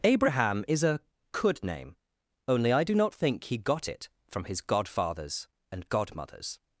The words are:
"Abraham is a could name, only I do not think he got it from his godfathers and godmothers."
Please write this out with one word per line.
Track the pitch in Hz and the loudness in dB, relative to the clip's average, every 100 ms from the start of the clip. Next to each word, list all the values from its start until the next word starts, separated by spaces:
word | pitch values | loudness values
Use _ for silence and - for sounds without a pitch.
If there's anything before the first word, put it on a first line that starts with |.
"Abraham | 214 254 190 131 110 101 101 | 4 4 4 4 2 0 0
is | 156 | 2
a | 160 151 _ _ _ | 2 0 _ _ _
could | - 208 - | 0 0 0
name, | 95 76 65 - _ _ _ _ - | -6 -6 -10 -20 _ _ _ _ 0
only | 123 117 | 2 4
I | 131 | 4
do | 165 | 4
not | 214 214 | 2 2
think | - 156 120 | 2 0 0
he | - 120 | -4 -4
got | 104 156 - | 0 -2 -4
it | - - _ _ | -10 -16 _ _
from | 98 | -8
his | 87 95 | -6 -8
godfathers | - 104 98 - 85 82 73 - - _ _ | 0 0 0 -2 -2 -4 -8 -10 -12 _ _
and | 92 - | -12 -2
godmothers." | 107 101 85 69 - - - _ _ | -2 -2 -8 -12 -12 -14 -14 _ _